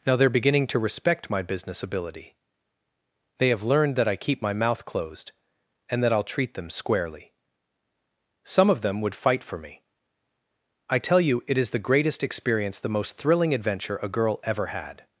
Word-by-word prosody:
Now 130 - +4
they're 135 +1 +6
beginning 135 +3 +3
to 125 - 0
respect 170 +10 0
my 100 -3 -1
business 95 0 -4
ability. - - -7 1.0
They 130 - +4
have 115 -4 0
learned 140 +3 +3
that 120 -3 +2
I 100 - +1
keep 140 +6 -3
my 105 -2 -1
mouth 115 +2 -1
closed 80 -1 -7 0.6
and 120 0 -1
that 120 -1 +4
I'll 105 -2 +2
treat 130 +2 -3
them 85 -3 -9
squarely. 80 -2 -3 1.1
Some 190 +2 +5
of 195 - +2
them 105 0 -2
would 105 -2 -3
fight 130 -1 +1
for - - -9
me. - - -17 1.1
I - - +3
tell 180 +1 +4
you 130 -8 +1
it 135 - 0
is 130 -4 +2
the 120 - -2
greatest 140 +9 +2
experience, 110 -7 -1
the - - -5
most 105 -1 -2
thrilling 165 0 +3
adventure, 105 -4 -3
a 105 - -4
girl 110 +1 0
ever - - -2
had." - - -9
120 Hz, 180 wpm, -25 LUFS, 105-135 Hz, 1.1 s, they're